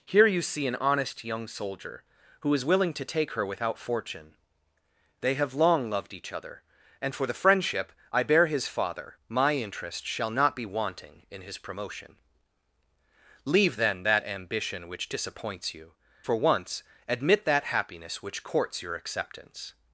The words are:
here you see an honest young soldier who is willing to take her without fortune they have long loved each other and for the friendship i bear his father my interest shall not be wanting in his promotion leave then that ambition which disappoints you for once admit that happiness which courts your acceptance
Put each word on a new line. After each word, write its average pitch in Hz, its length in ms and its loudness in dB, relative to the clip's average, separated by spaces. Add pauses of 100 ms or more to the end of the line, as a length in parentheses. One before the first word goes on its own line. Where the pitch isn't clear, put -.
here 214 220 8
you 185 140 2
see 151 260 -4
an 123 80 0
honest 135 480 0
young 113 240 -4
soldier - 560 -8 (380)
who 143 120 2
is 127 120 0
willing 180 280 4
to 143 120 -6
take - 260 -2
her 107 140 0
without 107 340 -2
fortune 90 560 -4 (880)
they 131 140 2
have 135 180 0
long 147 380 4
loved 101 200 -2
each 92 220 -12
other 80 300 -10 (360)
and 139 140 -4
for 135 140 -2
the 120 120 -4
friendship 185 520 4 (220)
i 123 100 4
bear 156 240 6
his 147 220 -2
father 87 480 -4 (100)
my 139 300 2
interest 101 500 -6
shall 113 240 -4
not 135 240 2
be 120 100 -6
wanting 92 640 -6
in 98 120 -12
his 95 160 -12
promotion - 580 -10 (1300)
leave 165 320 4
then 104 280 0
that 107 220 4
ambition 95 640 -6
which 87 220 -8
disappoints - 680 -6
you 80 200 -18 (260)
for 117 160 0
once 113 480 4 (240)
admit 139 360 2
that 143 200 2
happiness 85 580 -4
which - 220 -8
courts - 360 0
your 87 140 -6
acceptance - 760 -8 (220)